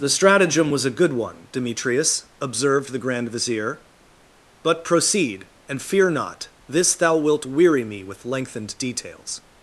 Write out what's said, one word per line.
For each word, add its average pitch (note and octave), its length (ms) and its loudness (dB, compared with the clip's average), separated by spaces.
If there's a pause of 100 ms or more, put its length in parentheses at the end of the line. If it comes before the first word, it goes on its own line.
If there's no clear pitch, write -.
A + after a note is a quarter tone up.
"The C#3 80 0
stratagem F3+ 600 4
was C3+ 160 -2
a A#2+ 100 -2
good E3 160 2
one, G2+ 400 -6
Demetrius," B2 720 -2 (160)
observed C3 540 -2
the C3 40 -6
grand A#2+ 340 -4
vizier. A#2 500 -4 (800)
"But E3 240 0
proceed, D#3 600 0 (220)
and C#3 140 -6
fear F#3+ 280 2
not B2+ 380 -6 (220)
this E3 240 2
thou E3 240 2
wilt D3 280 2
weary C#3+ 380 4
me G#2 220 -10
with G2 200 -14
lengthened B2 540 -8
details." A2 600 -8 (220)